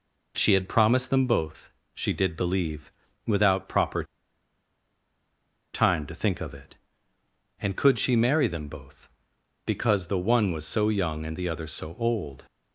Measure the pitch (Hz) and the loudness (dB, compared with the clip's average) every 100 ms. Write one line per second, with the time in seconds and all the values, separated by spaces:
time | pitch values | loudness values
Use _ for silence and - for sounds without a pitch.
0 | _ _ _ - - 98 92 - 110 127 | _ _ _ -2 2 2 2 2 4 2
1 | - 135 127 98 78 - - _ _ - | 2 0 2 0 -2 -10 -20 _ _ -6
2 | - 82 92 80 90 95 82 73 - _ | -4 0 -2 0 -2 0 -2 -4 -12 _
3 | _ _ - 101 101 95 - 101 85 85 | _ _ -2 4 4 2 0 0 0 -2
4 | 85 _ _ _ _ _ _ _ _ _ | -6 _ _ _ _ _ _ _ _ _
5 | _ _ _ _ _ _ _ - 107 85 | _ _ _ _ _ _ _ 0 2 2
6 | 76 82 107 90 78 69 - - _ _ | -4 -2 0 0 -6 -10 -18 -20 _ _
7 | _ _ _ _ _ _ 101 95 139 123 | _ _ _ _ _ _ -4 2 2 2
8 | - 117 120 156 120 80 73 73 69 - | 2 2 2 2 0 -2 -6 -10 -12 -20
9 | - _ _ _ _ _ - 101 120 104 | -20 _ _ _ _ _ -4 -2 0 0
10 | 87 95 92 120 101 80 - 110 107 104 | 0 -2 2 2 2 -2 -2 0 0 0
11 | 85 78 80 80 87 80 80 - 80 82 | 0 -2 -4 -4 -4 -4 -6 -8 -10 -4
12 | 117 113 76 65 - _ _ | -2 -2 -6 -12 -20 _ _